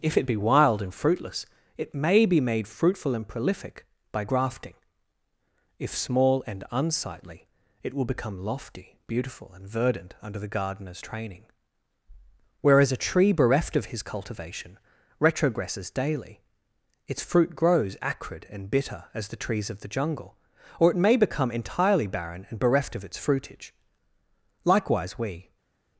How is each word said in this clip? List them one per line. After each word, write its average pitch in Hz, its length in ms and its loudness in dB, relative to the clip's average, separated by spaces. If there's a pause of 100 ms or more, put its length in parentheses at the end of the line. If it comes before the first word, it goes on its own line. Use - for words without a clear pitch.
If 156 160 0
it 147 100 0
be 113 120 0
wild 113 440 4
and 92 120 -6
fruitless - 520 -2 (320)
it 156 160 -6
may 175 320 4
be 180 140 4
made 113 300 0
fruitful 165 460 0
and 110 120 -6
prolific - 580 -6 (260)
by 104 140 -2
grafting. 127 500 -2 (1040)
If 127 100 -4
small 131 560 2
and 98 240 -8
unsightly 113 800 -4 (340)
it 131 140 -6
will 135 100 0
become 104 380 -6
lofty, - 640 -8
beautiful 123 460 -4
and 92 140 -16
verdant 113 540 -2
under 104 180 -8
the 104 80 -6
gardener's 98 540 -6
training 110 460 -10 (1120)
whereas 139 320 6
a 127 60 -2
tree 196 340 2
bereft 151 460 2
of 120 100 0
his 113 140 -8
cultivation, - 800 -10 (420)
retrogresses 117 720 0
daily, 131 480 -4 (680)
its - 160 -6
fruit 170 320 4
grows 143 460 2
acrid - 480 -8
and 98 220 -8
bitter 135 420 -2
as 107 160 -8
the - 80 -10
trees 107 320 -4
of 104 100 -8
the - 80 -14
jungle 139 480 -4 (460)
or 170 100 8
it - 60 -2
may 202 180 6
become 147 380 2
entirely 151 540 2
barren 87 420 -6
and 110 100 -8
bereft 131 380 2
of 98 80 -8
its - 120 -12
fruitage. - 560 -2 (920)
Likewise 135 520 2
we 95 340 -6 (480)